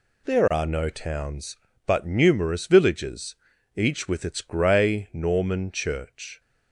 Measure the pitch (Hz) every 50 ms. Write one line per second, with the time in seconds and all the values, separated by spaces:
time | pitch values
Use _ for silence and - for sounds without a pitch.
0 | _ _ _ _ _ - 262 254 175 107 78 78 78 80 80 80 80 78 - -
1 | - 82 78 73 71 71 73 71 - - - _ _ _ _ _ _ - 95 82
2 | - 85 90 110 147 180 156 104 87 80 85 90 - - 170 190 165 107 80 -
3 | - 67 62 - - - - _ _ _ _ _ _ _ _ 95 104 131 151 -
4 | - - 90 82 - 85 - - - - - 82 85 92 98 101 104 107 107 104
5 | 98 _ - 80 80 85 90 92 92 95 92 92 95 92 - - - 82 71 67
6 | 64 _ _ - - - - _ _ _ _ _ _ _